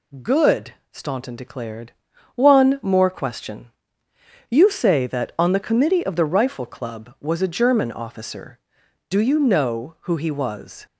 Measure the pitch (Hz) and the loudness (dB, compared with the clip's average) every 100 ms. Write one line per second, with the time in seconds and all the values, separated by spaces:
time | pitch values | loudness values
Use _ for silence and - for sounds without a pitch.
0 | _ 139 123 285 285 123 110 - _ - | _ -12 -2 2 4 2 -4 -20 _ -10
1 | - 131 123 120 123 131 117 110 117 _ | -6 -6 -8 -12 -12 -10 -10 -10 -14 _
2 | _ _ _ - 277 269 262 277 190 185 | _ _ _ 2 6 6 6 2 0 2
3 | 185 - 113 - - 110 120 _ _ _ | 2 0 -6 -6 -12 -14 -16 _ _ _
4 | _ _ _ - _ 254 392 - 214 147 | _ _ _ -20 _ 4 4 4 2 2
5 | 127 123 120 - 175 196 - 226 302 359 | 0 -4 -4 0 0 0 0 0 2 2
6 | - 165 156 185 262 - 123 - 117 113 | 0 -2 0 0 0 -4 -10 -8 -10 -10
7 | 113 _ 147 165 185 160 240 247 120 - | -16 _ -6 -2 -4 0 2 2 -2 -6
8 | 113 - - 101 - - _ _ _ _ | -10 -10 -12 -12 -14 -20 _ _ _ _
9 | _ 196 226 302 277 175 131 117 147 _ | _ 0 2 2 2 2 0 -4 -8 _
10 | - 165 156 143 127 104 - - - | -4 -4 -2 -4 -4 -6 -12 -20 -20